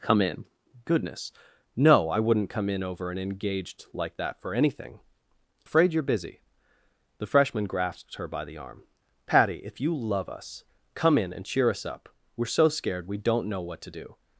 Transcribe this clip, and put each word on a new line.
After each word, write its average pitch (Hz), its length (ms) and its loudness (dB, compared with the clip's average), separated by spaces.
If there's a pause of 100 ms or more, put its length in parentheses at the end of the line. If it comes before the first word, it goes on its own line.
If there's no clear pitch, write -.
Come 110 180 4
in." 92 260 -2 (400)
"Goodness, 127 460 -2 (440)
no; 123 340 6
I 85 100 0
wouldn't 110 300 2
come 101 200 -2
in 98 120 -2
over 92 300 -6
an 92 80 -6
'engaged' 98 760 -6
like 85 240 -6
that - 240 -6
for 95 140 -6
anything. 120 440 -2 (640)
Afraid 165 320 2
you're 156 80 0
busy." 110 380 -2 (760)
The 107 100 -8
freshman 135 380 4
grasped 92 520 -4
her 87 120 -8
by 76 160 -6
the 76 140 -12
arm. 62 260 -14 (400)
"Patty, 104 400 4
if - 160 -12
you 156 160 0
love 104 320 0
us - 360 -14 (280)
come 160 240 4
in 92 160 2
and 87 140 -10
cheer 123 240 2
us - 140 -6
up. - 240 -10 (280)
We're 117 100 -2
so 160 220 4
scared 90 380 -2
we 101 100 -4
don't 104 320 0
know 95 140 -4
what 85 180 -8
to 87 100 -12
do." 78 260 -14 (240)